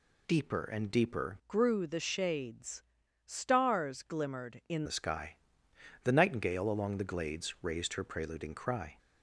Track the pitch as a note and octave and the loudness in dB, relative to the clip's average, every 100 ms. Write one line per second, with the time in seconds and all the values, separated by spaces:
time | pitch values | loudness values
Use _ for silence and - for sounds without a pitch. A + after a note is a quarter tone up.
0 | _ _ - E3 - F2+ - G#2+ G#2+ A#2+ | _ _ 0 0 2 -2 -2 -2 2 2
1 | A#2 E2+ C2+ G2+ - G3+ A#3+ G#3+ E3 D#3+ | 2 0 -4 -6 -4 2 2 2 -2 -4
2 | - - F#3 D#3 B2 A2+ - - _ _ | -4 -2 0 -2 -4 -10 -14 -14 _ _
3 | _ _ - - - B3+ C4 G3+ C#3+ C3 | _ _ -14 -12 4 6 6 4 0 -6
4 | - D#3+ C#3+ C3 B2 - _ D#3+ D3 - | -6 -2 -2 -2 -8 -12 _ -2 -2 -2
5 | - D#2 D#2 - _ _ _ - - - | -2 -2 -6 -14 _ _ _ -20 -20 -2
6 | - C3+ F#3+ B2 F#2+ F2+ G#2 G#2 G2+ G2 | 4 6 6 4 0 0 0 0 0 -2
7 | F#2+ F2+ D#2 D#2 - - F2 E2 E2 - | -2 -2 -2 -4 -8 -6 -4 -2 -2 -4
8 | F2+ E2+ D#2+ D#2+ D2+ D#2 - B2 D2+ - | -6 -4 -4 -6 -8 -4 -2 -2 -6 -14
9 | _ _ | _ _